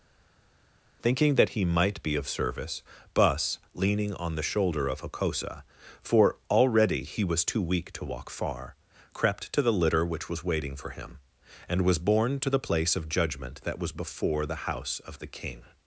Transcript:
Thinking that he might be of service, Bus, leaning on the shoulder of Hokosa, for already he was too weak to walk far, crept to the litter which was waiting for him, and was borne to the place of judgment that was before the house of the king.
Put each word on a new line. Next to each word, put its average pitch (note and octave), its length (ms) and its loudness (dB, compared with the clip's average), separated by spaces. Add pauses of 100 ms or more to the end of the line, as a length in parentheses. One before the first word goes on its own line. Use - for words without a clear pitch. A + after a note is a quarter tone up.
(1000)
Thinking C#3 340 4
that A#2 160 6
he G2+ 140 0
might F2 380 2
be D2+ 120 -2
of C#2+ 140 -2
service, C2 540 -4 (320)
Bus, F2 440 2 (140)
leaning G#2 420 0
on E2 200 -4
the D#2+ 80 -2
shoulder D#2+ 440 0
of C#2 140 -2
Hokosa, D2 640 -4 (400)
for G#2+ 340 6 (140)
already A2 540 4
he G#2 200 -4
was E2 200 0
too - 180 -2
weak F2 300 -2
to - 120 -8
walk C2 280 -8
far, B1+ 420 -6 (400)
crept - 380 -4
to C#3+ 100 0
the A#2+ 100 4
litter E2 320 4
which E2 240 -4
was E2+ 160 -6
waiting D#2 300 -2
for C2+ 160 -10
him, B1 300 -12 (480)
and F#2 140 0
was F2 180 4
borne A2 400 2
to C3+ 100 -2
the C3 100 2
place E2 360 0
of D#2+ 120 -4
judgment C#2 540 -4
that D#2 160 -6
was E2+ 140 -4
before D#2 540 -2
the D#2+ 200 -6
house C#2 340 -6
of - 200 -14
the D2 80 -12
king. B1 340 -12 (240)